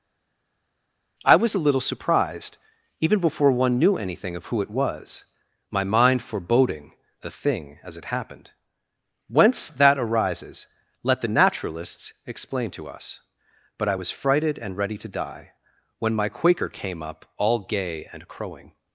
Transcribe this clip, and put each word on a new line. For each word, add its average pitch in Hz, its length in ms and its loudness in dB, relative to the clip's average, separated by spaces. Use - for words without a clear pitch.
I 151 120 8
was 208 200 2
a 185 40 2
little 143 200 2
surprised, 104 760 -2
even 180 200 2
before 147 320 4
one 123 280 2
knew 175 180 4
anything 92 380 -6
of 87 100 -8
who 110 160 0
it - 80 -4
was, 107 540 -4
my 98 120 0
mind 120 380 4
foreboding 95 720 0
the 85 100 -8
thing 80 500 -6
as 85 160 -12
it 85 80 -14
happened( 117 460 -10
whence 175 400 4
that 139 300 4
arises 104 680 -2
let 127 200 0
the 113 60 -2
naturalists 101 880 -2
explain 123 420 -4
to 80 180 -10
us); - 340 -12
but 104 100 0
I 98 60 0
was 92 160 -6
frighted 147 480 0
and 98 180 -8
ready 101 220 -2
to 107 100 -10
die, 76 440 -8
when 113 140 2
my 107 140 0
Quaker 165 400 0
came 87 340 -8
up 78 220 -10
all 110 220 2
gay 90 520 -4
and 80 160 -16
crowing. 87 460 -10